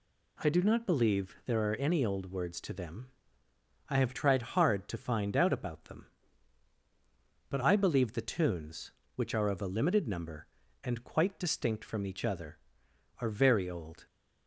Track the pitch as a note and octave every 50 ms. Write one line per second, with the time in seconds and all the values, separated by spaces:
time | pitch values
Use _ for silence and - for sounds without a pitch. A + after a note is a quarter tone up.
0 | _ _ _ _ _ _ _ - - D3+ D3 F3 F3 G#3 A3 A#3 A#3 - E3+ B2+
1 | A#2 A2 G2+ G2 F#2+ - - - _ - A#2+ A2+ G#2+ G#2 A2 A2 C#3 D3 F3 D#3+
2 | B2 G#2 G2 G2 F#2 F2+ F#2 F#2 F2+ F2 E2+ - - - G2 F#2+ F2+ D#2 E2 G#2+
3 | B2+ - _ _ _ _ _ _ _ _ _ _ _ _ _ _ _ - C#3+ C3+
4 | C3 B2+ - - - C#3+ C3 B2+ A#2 - - F#3 E3+ C3+ G#2+ F#2+ F2+ - - G#2+
5 | - - A#2+ G#2+ G2+ G2+ G#2 C3 E3+ F#3 D3 - - F2 D#2 - _ - - -
6 | - _ _ _ _ _ _ _ _ _ _ _ _ _ _ _ _ _ _ _
7 | _ _ _ _ _ _ _ _ _ _ - C3+ A#2+ C#3 G3 G#3 G3 F3+ C#3+ C3+
8 | B2+ G#2+ - A#2 - - - - E3 B2+ F#2+ E2 D2+ D#2 D#2+ - - - _ _
9 | _ _ _ - A#2 - - A2 G#2+ G#2 G2 F2+ G2+ F#2 F#2 G#2+ B2 F3 F3+ G#3+
10 | E3 B2 F#2+ E2+ E2+ D#2 D#2 D2+ - _ _ _ _ _ _ _ - C3 B2 -
11 | - - - D#3+ E3+ G3+ - _ - E3 - - - A#2+ A2 G#2+ - - - G#2
12 | G2 G2 F#2+ - - A2+ G2 E2 E2+ D#2 - _ _ _ _ _ _ _ _ _
13 | _ _ _ - A#2+ A2+ G#2 G2+ C3+ C3+ A#2+ G#2 F#2 F2+ F2 E2+ D#2+ D#2 D#2+ -
14 | - _ _ _ _ _ _ _ _